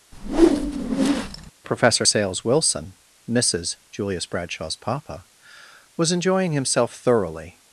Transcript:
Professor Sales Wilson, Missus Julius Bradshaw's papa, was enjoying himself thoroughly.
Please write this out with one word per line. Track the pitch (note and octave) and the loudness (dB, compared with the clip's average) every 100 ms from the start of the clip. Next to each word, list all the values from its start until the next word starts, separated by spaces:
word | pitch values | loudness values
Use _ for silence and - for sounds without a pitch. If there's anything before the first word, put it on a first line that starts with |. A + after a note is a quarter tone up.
| _ - G#3+ C#4+ E4 C#4+ - - A#3+ C4+ C4+ B3+ - - - _ - | _ -14 -4 4 6 6 -2 -6 -6 0 0 0 -4 -14 -20 _ -6
Professor | A#2 B2 - | 2 4 4
Sales | A2 A2+ G2+ F2+ | 2 2 0 -2
Wilson, | A#2 C#3+ - - E2+ - _ _ - | 0 2 2 -4 -10 -18 _ _ -2
Missus | A#2+ B2 F2 F2 - _ | 0 0 -2 -6 -10 _
Julius | - G2+ F2+ - | -6 -4 -4 -4
Bradshaw's | F#2+ F2 - D#2+ - | -6 -6 -8 -10 -8
papa, | - C3+ - D#2 - _ - - - - _ - | -6 -6 -6 -16 -16 _ -20 -20 -20 -20 _ -2
was | E3 | 0
enjoying | F3+ F#3 F#3+ F#3 | 2 2 2 2
himself | D3 B2+ C3+ A#2 | 0 0 0 0
thoroughly. | - - A#2 F2 D#2+ E2+ - _ | 0 2 2 2 -6 -14 -18 _